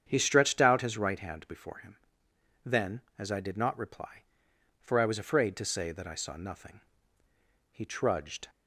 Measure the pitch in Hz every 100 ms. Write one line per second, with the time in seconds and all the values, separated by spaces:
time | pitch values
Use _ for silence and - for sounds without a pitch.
0 | _ 135 - 139 139 - 131 127 120 107
1 | 101 98 92 78 - 82 - - 95 -
2 | _ _ _ _ _ _ - 120 92 117
3 | _ - 98 101 98 95 120 - 104 -
4 | - - _ _ _ _ _ _ - 120
5 | 113 104 - 151 110 95 104 - 85 78
6 | 90 80 - 76 95 87 - 85 _ _
7 | _ _ _ _ _ _ _ - 110 -
8 | 123 85 73 - - _